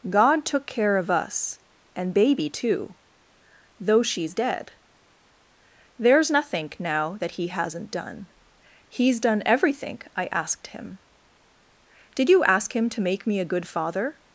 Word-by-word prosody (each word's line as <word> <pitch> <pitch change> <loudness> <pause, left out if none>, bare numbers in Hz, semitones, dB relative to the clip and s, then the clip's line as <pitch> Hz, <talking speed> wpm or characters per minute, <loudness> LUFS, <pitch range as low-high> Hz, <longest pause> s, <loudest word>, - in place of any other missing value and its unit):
'God 250 - +5
took 280 -1 -1
care 210 -6 +1
of 185 -2 -2
us, - - -1 0.4
and 180 0 -4
baby 280 - +3
too, 240 -5 -3 0.8
though 215 +3 +4
she's 170 -9 -2
dead. 230 +7 -3 1.3
There's 275 +7 +6
nothink 285 - -1
now 155 +1 -2
that 175 -4 -5
He 175 -1 -5
hasn't 170 -2 -6
done. - - -9 0.6
He's 250 -2 +1
done 220 -3 +2
everythink 275 +5 +1
I - - -2
asked - - -2
Him.' - - -15 1.2
'Did 265 +5 +1
you 370 -3 +8
ask 190 +6 +4
Him 230 0 +1
to 225 -2 -4
make 190 +3 -2
me 205 -3 0
a 185 - -2
good 180 +1 -4
father?' 190 - -4
215 Hz, 140 wpm, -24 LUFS, 180-260 Hz, 1.3 s, you